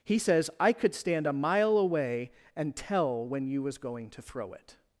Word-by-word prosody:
He 215 - +1
says 170 -7 +3
I 220 - +6
could 220 -3 0
stand 165 -4 -1
a 145 - +1
mile 195 +10 +3
away 135 -11 0 0.2
and 150 -3 -4
tell 145 - -1
when 135 +1 -4
you 140 +1 -2
was 140 0 -5
going 120 -5 -9
to - - -17
throw - - -10
it. - - -20
150 Hz, 205 wpm, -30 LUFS, 135-195 Hz, 0.2 s, I